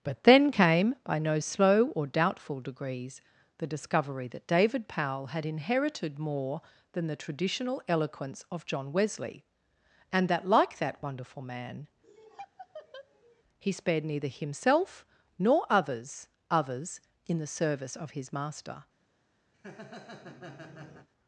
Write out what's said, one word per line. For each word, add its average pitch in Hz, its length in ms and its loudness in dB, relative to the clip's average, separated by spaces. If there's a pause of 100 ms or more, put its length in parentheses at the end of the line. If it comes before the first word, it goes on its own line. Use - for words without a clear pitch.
But 131 200 -6
then 277 280 10
came, 185 520 6
by 156 160 -2
no 156 200 0
slow 196 500 4
or 147 200 -4
doubtful 151 540 -2
degrees, 131 600 -10 (360)
the 160 100 -6
discovery 139 640 -2
that - 180 -12
David 214 400 4
Powell 135 400 -4
had 156 180 -6
inherited 160 720 -2
more 147 440 -4 (320)
than 165 140 -4
the 151 100 -6
traditional 190 720 -4
eloquence 151 600 -4
of 170 160 -10
John 139 280 -8
Wesley; 175 500 -4 (680)
and 185 200 2
that, 180 180 0
like 269 300 4
that - 260 -4
wonderful 135 380 -10
man, 123 480 -10 (1700)
he 196 140 -4
spared 160 340 -2
neither 147 220 -4
himself 254 760 0 (360)
nor 247 280 4
others 139 600 -2 (240)
others 143 480 -2 (260)
in 170 140 -2
the 151 80 -6
service 139 480 -4
of 160 160 -12
his 131 200 -10
Master. 143 520 -10 (2500)